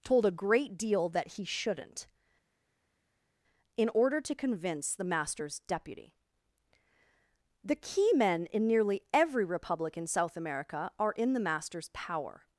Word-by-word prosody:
Told 250 -4 +5
a 205 - +5
great 200 +5 +2
deal 205 -5 +1
that 175 +1 -3
he 200 - -8
shouldn't, - - -4 1.7
in 225 0 +4
order 250 +7 +4
to 300 -1 -4
convince 185 - -2
The 195 - -5
Master's 150 -3 -2
deputy. - - -8 1.5
The 295 - +1
key 395 +9 +3
men 175 - +3
in 215 +5 0
nearly 215 -3 +3
every 285 -8 +5
republic 170 -2 -4
in 165 0 -6
South 170 +1 0
America 150 -1 -5
are 215 0 +2
in 235 +3 +1
The 250 - +1
Master's 160 -2 -3
power. - - -7
200 Hz, 140 wpm, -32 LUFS, 170-235 Hz, 1.7 s, Told